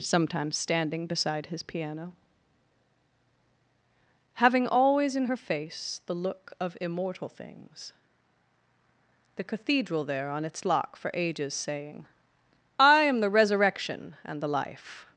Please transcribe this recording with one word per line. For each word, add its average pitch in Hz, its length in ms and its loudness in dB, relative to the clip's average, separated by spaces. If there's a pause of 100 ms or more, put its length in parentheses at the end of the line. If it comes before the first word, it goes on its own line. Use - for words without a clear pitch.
Sometimes 156 560 0
standing 165 500 -2
beside 156 400 -4
his 165 160 -8
piano. 160 500 -8 (2250)
Having 247 320 4
always 277 480 4
in 262 120 0
her 247 120 -2
face - 720 -6
the 185 80 -4
look 180 460 -6
of 180 200 -6
immortal 175 480 -6
things. - 640 -16 (1400)
The 190 80 -6
cathedral 202 600 -2
there 139 260 -4
on 151 140 -2
its - 200 -8
lock 165 320 0
for - 180 -6
ages 156 400 -2
saying: 147 520 -8 (760)
"I 294 220 10
am 269 180 4
the 202 100 2
Resurrection 202 960 2
and 156 160 -8
the 151 80 -2
Life." - 580 -4 (100)